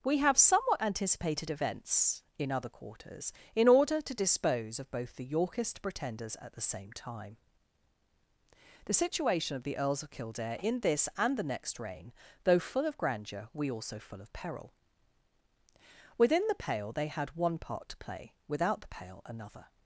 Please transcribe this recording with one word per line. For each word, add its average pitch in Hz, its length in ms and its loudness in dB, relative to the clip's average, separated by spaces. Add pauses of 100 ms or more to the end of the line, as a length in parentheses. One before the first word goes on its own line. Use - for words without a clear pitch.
We 285 140 4
have 277 200 6
somewhat 466 440 6
anticipated 175 680 -2
events, - 720 0 (160)
in 139 120 0
other 123 180 -2
quarters, 98 640 -12 (240)
in 226 120 8
order 285 340 8
to 269 120 -8
dispose 127 680 0
of 139 100 -10
both 123 260 -6
the 127 100 -8
Yorkist 170 560 -2
pretenders 117 600 -6
at - 120 -14
the 120 80 -10
same 101 320 -6
time. 110 440 -10 (1500)
The 208 80 0
situation 208 640 0
of 127 80 -6
the - 140 -4
Earls 143 240 0
of 147 80 -12
Kildare 113 520 -6
in 233 180 0
this 165 280 2 (100)
and 247 200 0
the 208 60 -2
next - 360 -6
reign, 95 340 -10 (320)
though 180 120 8
full 262 280 0
of 302 120 -2
grandeur, 107 560 -4
we 147 160 0
also 110 300 -6
full 98 220 -14
of 107 120 -18
peril. - 400 -8 (1400)
Within 294 300 6
the 415 80 2
Pale 110 380 -2
they 151 140 0
had 147 280 -4
one 170 240 0
part - 300 -8
to - 80 -12
play, - 360 -12 (140)
without 170 340 0
the - 60 -18
Pale 92 380 -12
another. 113 400 -12 (200)